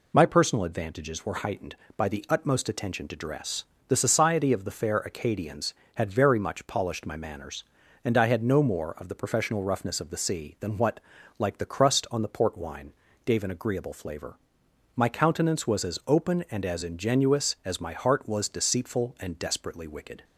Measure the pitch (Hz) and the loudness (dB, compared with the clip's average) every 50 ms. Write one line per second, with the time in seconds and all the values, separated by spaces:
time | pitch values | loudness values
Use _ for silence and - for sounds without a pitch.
0 | _ _ - 135 165 170 - 170 156 - - 117 90 85 85 95 82 80 80 - | _ _ 6 6 6 8 6 4 4 4 0 -2 -2 -2 -4 -6 -6 -6 -8 -10
1 | 78 80 80 - - 107 92 - - 107 98 - - 71 - _ - _ - - | -10 -8 -10 -8 -6 -6 -6 -4 -4 -4 -6 -6 -10 -16 -16 _ -20 _ -4 -2
2 | 107 101 104 101 - - 160 160 - 151 131 120 - - 110 - - 95 - - | -2 0 0 -4 0 0 -2 0 2 0 0 0 0 -4 -4 -4 -6 -6 -6 -6
3 | 76 73 82 78 - 78 73 - - - - - - _ _ _ _ _ 131 - | -8 -10 -10 -8 -8 -8 -8 -8 -8 -8 -8 -8 -10 _ _ _ _ _ 0 2
4 | - 120 - - 156 160 165 160 147 135 123 98 95 110 - - 120 110 107 107 | 4 4 6 6 6 4 4 2 2 2 2 0 -2 -10 -6 -4 -2 0 0 0
5 | - 92 - - - 120 107 92 85 76 73 73 - - - _ _ _ _ - | -2 -4 -10 -2 -2 -2 0 -2 -4 -8 -8 -8 -8 -8 -10 _ _ _ _ -2
6 | 113 98 95 123 139 143 127 107 98 82 - - - - - - 95 87 80 - | -2 0 4 4 6 6 6 4 2 -2 -4 -6 -12 -4 -2 -2 -2 -2 -4 -6
7 | - 82 78 78 78 78 76 69 69 67 - - - _ _ _ _ _ - _ | -8 -8 -8 -8 -8 -10 -10 -12 -12 -14 -14 -14 -16 _ _ _ _ _ -20 _
8 | _ 120 117 123 113 117 123 110 113 123 135 147 147 123 95 85 78 80 - - | _ 2 4 4 6 6 4 2 4 4 6 6 6 4 2 0 -2 -6 -8 -10
9 | 90 90 98 - - - - 113 107 - 117 104 95 98 95 - - 87 - - | -10 -10 -6 -6 -4 -2 0 -2 0 0 -2 -2 0 -2 -2 -2 -4 -6 -6 -6
10 | 85 76 - - - - 101 82 76 73 - _ - 104 107 98 117 110 - - | -6 -6 -6 -6 -4 -2 -4 -4 -6 -12 -12 _ -6 -6 0 2 2 2 0 -2
11 | _ - - - - - _ _ 110 101 - - 98 - - - 135 139 - - | _ -20 -20 -20 -20 -20 _ _ -2 -2 -2 -4 -8 -8 4 4 4 6 6 2
12 | - - - 113 110 - - - 117 104 - 87 82 78 71 - 71 73 _ _ | -2 -2 -4 -4 -4 -4 0 2 2 2 2 -2 -10 -10 -10 -12 -16 -18 _ _
13 | _ _ _ _ _ - 117 110 104 95 92 87 - 113 98 87 - 71 73 - | _ _ _ _ _ 0 2 2 0 -4 -6 -4 -4 -2 -2 -2 -6 -8 -12 -10
14 | - 82 76 76 71 - - _ _ _ _ _ _ _ _ _ _ _ _ - | -10 -10 -10 -8 -10 -12 -14 _ _ _ _ _ _ _ _ _ _ _ _ 2
15 | 117 120 - - 156 165 160 - 165 160 160 151 - - 107 98 - 90 85 - | 2 2 4 4 2 4 4 2 2 0 0 -2 0 0 0 0 0 -4 -6 -8
16 | _ - 139 165 165 - 180 175 170 - 117 104 92 90 87 82 87 85 85 85 | _ 2 2 2 4 0 -2 -2 -2 -4 -6 -4 -2 -2 -4 -4 -4 -6 -8 -4
17 | 95 110 123 135 139 135 143 143 - - - _ _ 95 90 - 85 85 85 - | -2 2 2 4 4 4 2 2 0 -4 -4 _ _ -6 -6 -6 -6 -10 -10 -2
18 | - 123 139 143 - - 107 104 101 - - 87 - - - 123 127 - - 123 | 2 2 2 2 0 -4 -4 -4 -4 -4 -4 -2 -2 0 0 0 -2 -2 -2 -2
19 | 120 120 - - - 90 82 82 - - - - - 85 78 82 82 78 76 73 | -2 -2 -6 -8 -8 -8 -6 -6 -4 -4 -4 -4 -6 -10 -10 -10 -14 -12 -12 -14
20 | - - 60 - - _ _ | -14 -14 -16 -18 -18 _ _